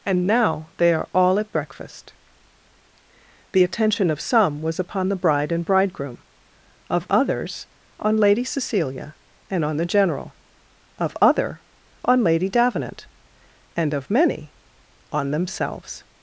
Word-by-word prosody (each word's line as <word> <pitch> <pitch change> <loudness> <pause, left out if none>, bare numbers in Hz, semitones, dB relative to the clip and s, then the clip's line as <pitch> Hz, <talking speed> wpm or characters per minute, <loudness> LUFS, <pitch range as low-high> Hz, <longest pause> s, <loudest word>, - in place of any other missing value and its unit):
And 180 -2 +1
now 210 -7 +1
they 170 0 +4
are 160 - -3
all 185 +1 +4
at 215 0 -5
breakfast. - - -7 1.4
The 190 -2 +5
attention 200 0 +1
of 155 -1 -1
some 190 - +2
was 160 +1 -3
upon 185 +1 -2
the 200 - 0
bride 150 -4 +1
and 170 0 -1
bridegroom; 185 -9 0 0.7
of - - 0
others, - - 0 0.3
on 215 +1 +1
Lady 205 +3 +4
Cecilia 170 - -3 0.3
and 185 -5 -1
on 150 0 -2
the 165 - 0
general; 195 +1 0 0.6
of - - -3
other, - - +3 0.4
on 250 -1 +4
Lady 170 +1 +2
Davenant; 240 +3 0 0.7
and 160 -3 0
of 140 -2 -4
many, 240 - +1 0.6
on 140 - -2
themselves. 175 +5 -4
185 Hz, 135 wpm, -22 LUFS, 160-210 Hz, 1.4 s, The